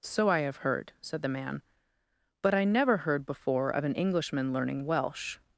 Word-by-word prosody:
"So 215 -1 +2
I 175 -4 +5
have 140 -1 -3
heard," 135 -3 -2
said 160 -1 -7
the 135 - -1
man, 135 - -5 0.8
"but 195 0 +4
I 195 - +4
never 230 0 +4
heard 145 -2 +1
before 135 -1 -1
of 145 - 0
an 145 -2 0
Englishman 155 -7 0
learning 130 +1 -2
Welsh." 160 +1 -2
145 Hz, 185 wpm, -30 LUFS, 135-185 Hz, 0.8 s, I